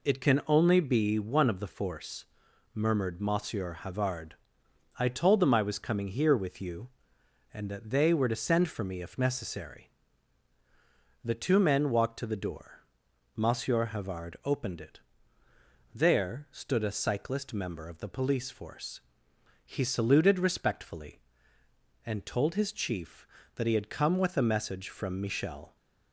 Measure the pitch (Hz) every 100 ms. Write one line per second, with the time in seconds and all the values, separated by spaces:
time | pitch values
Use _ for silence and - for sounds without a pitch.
0 | 147 131 147 139 - 151 175 180 143 123
1 | 104 107 104 143 135 95 98 - 98 80
2 | - - - _ _ _ _ 110 110 107
3 | 95 87 104 104 - 104 90 85 98 92
4 | 101 85 80 - _ _ _ _ _ -
5 | 127 127 180 208 165 117 104 - - 104
6 | 101 107 156 127 92 - 92 85 123 _
7 | _ _ _ _ _ 107 104 101 110 135
8 | 160 165 127 113 - 170 175 - 95 92
9 | 87 - 127 123 - 101 76 - - _
10 | _ _ _ _ _ _ _ _ _ _
11 | _ _ 117 117 - 190 175 139 147 117
12 | 113 - 110 107 98 76 - - _ _
13 | _ _ _ - 110 123 - 117 113 107
14 | 98 85 85 - 143 143 101 85 78 -
15 | _ _ _ _ _ _ _ _ _ 110
16 | 165 127 92 123 147 - - 120 104 -
17 | - 104 - 135 - 107 90 82 80 85
18 | 104 - 131 135 - - 82 - - -
19 | _ _ _ _ _ _ _ - 123 -
20 | 113 143 175 185 180 - 120 - - 82
21 | 76 - _ _ _ _ _ _ _ _
22 | - 107 - 123 151 185 208 - - 101
23 | 82 - - - - - 117 110 101 -
24 | 151 185 180 151 120 107 - 95 95 -
25 | 98 95 98 - 90 73 78 _ _ _
26 | _